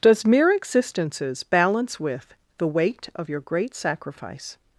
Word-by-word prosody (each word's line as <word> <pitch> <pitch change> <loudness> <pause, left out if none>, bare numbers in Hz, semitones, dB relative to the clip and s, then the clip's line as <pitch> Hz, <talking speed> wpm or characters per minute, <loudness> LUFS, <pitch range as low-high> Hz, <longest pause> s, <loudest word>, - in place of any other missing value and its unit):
Does 225 -1 +6
mere 265 +10 +6
existences 180 - -1
balance 200 +8 +2
with 135 -5 -7 0.2
The 170 - -1
weight 165 +7 -1
of 170 -2 -9
your 145 -1 -6
great 180 - -4
sacrifice? - - -7
180 Hz, 140 wpm, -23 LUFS, 155-240 Hz, 0.2 s, Does